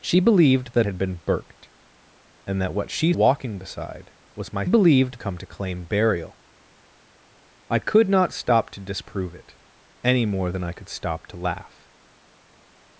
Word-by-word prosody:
She 180 - +4
believed 145 - +5
that 115 -3 +3
had 100 -4 -2
been 95 -2 -4
burked, - - -4 0.8
and 95 0 -3
that 95 - -2
what 105 - -3
she 170 +2 +2
walking 130 - +2
beside 95 - -11 0.2
was - - -9
my 100 - -3
believed 135 - +5
come 100 -6 -6
to - - -12
claim 90 -3 -7
burial. 105 -3 0 1.3
I - - +2
could 215 -2 +4
not 190 -2 +3
stop 115 -2 +1
to 100 - -12
disprove 95 -2 -6
it, - - -20 0.5
any 125 -2 +4
more 95 -3 -2
than 95 -1 -5
I 85 0 -5
could - - -17
stop - - -6
to - - -14
laugh. 90 -1 -7
105 Hz, 155 wpm, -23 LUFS, 95-130 Hz, 1.3 s, believed